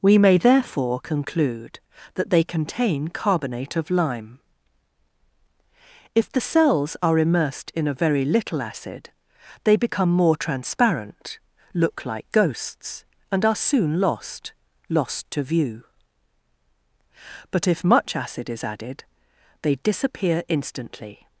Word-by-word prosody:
We 200 +2 +8
may 195 -3 +7
therefore 165 - +3
conclude 145 -6 -3 0.4
that - - -3
they 170 -2 +6
contain 165 - -2
carbonate 145 - -2
of 165 0 -3
lime. 125 -9 -2 1.8
If 225 -1 +2
the 260 - 0
cells 270 - +2
are 165 -1 +4
immersed 160 -3 0
in 160 -2 -1
a 145 - 0
very 140 -1 +1
little 210 +11 0
acid, - - -11 0.5
they 210 -1 +6
become 205 -5 0
more 175 -2 +4
transparent, 140 - -2 0.4
look 165 -1 0
like 110 -1 -7
ghosts, 190 - -1 0.3
and 195 +2 +1
are 220 0 +4
soon 185 - +1
lost 190 -2 -3 0.4
lost - - -2
to 145 - -2
view; 135 -6 -2 1.7
but 185 +1 0
if 175 0 +1
much 175 - +4
acid 120 - -6
is 115 -1 -7
added, 110 +5 -8 0.6
they 145 -2 +1
disappear 185 - -1
instantly. 125 -9 -6
165 Hz, 120 wpm, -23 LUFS, 135-190 Hz, 1.8 s, We